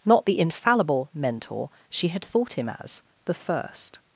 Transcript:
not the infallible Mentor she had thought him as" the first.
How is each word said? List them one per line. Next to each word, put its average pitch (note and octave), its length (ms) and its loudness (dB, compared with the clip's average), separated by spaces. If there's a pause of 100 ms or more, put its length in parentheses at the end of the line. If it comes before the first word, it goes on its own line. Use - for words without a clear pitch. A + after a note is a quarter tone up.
not A3+ 220 6
the F#3+ 140 2
infallible E3 720 2
Mentor A#2+ 560 -4 (180)
she - 200 -2
had F3+ 180 -4
thought A#3+ 320 -2
him A#2 140 -4
as" - 320 -8 (220)
the F3 100 -2
first. - 640 -6 (160)